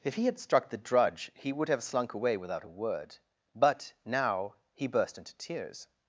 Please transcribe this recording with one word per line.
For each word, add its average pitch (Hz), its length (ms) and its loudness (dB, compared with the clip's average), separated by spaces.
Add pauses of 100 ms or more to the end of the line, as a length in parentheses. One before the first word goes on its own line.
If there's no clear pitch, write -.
If 139 120 -2
he 226 100 0
had 247 140 0
struck - 300 2
the 110 80 -6
drudge, 104 560 2
he - 180 -4
would 151 160 -2
have 131 140 0
slunk 123 320 -2
away 110 240 0
without 90 260 -6
a 85 40 -16
word. 85 500 -6 (360)
But, 139 380 2 (140)
now, 107 480 0 (180)
he - 140 -4
burst 117 320 0
into - 180 -18
tears. - 540 -10 (200)